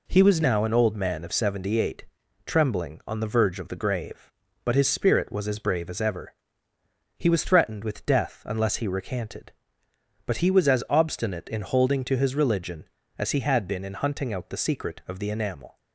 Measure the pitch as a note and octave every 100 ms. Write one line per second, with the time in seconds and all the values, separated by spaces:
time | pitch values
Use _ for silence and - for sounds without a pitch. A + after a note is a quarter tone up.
0 | _ F#3 G3 E3 D3+ G#2+ A2 A#2 A#2 G#2+
1 | F#2 E2 E2+ - G#2+ G2 F#2+ A2 F#2 -
2 | - _ _ _ - E3 C#3+ G2 D#2 D#2+
3 | - A2 G#2+ A#2 G#2 F2 E2 F2+ G#2+ F#2+
4 | - - _ _ _ _ - B2+ C#3 -
5 | F#3+ A#2 E2+ G#2 G2+ G#2 G#2+ F2+ E2+ F2+
6 | G#2+ F#2 - _ _ _ _ _ _ _
7 | _ _ E3+ E3 - F3+ - G#2+ A2 -
8 | - C3 E2 - - A2 A2 - G#2+ F#2+
9 | - B2+ A2 - - _ _ _ _ _
10 | _ _ - - F3+ F#3+ C#3+ B2+ - D3
11 | E3 - A2 F2+ - G#2+ G2+ C3 B2+ C#3
12 | B2+ C3 C3+ C#3 C#3+ G2+ E2+ D#2+ - _
13 | _ - - C#3+ C#3 B2+ F#2+ F#2 G2 G2
14 | C#3+ C#3+ C3 G2 - G2 - D3 E2+ -
15 | - F#2+ G#2 A2 G#2 D#2+ B1+ _ _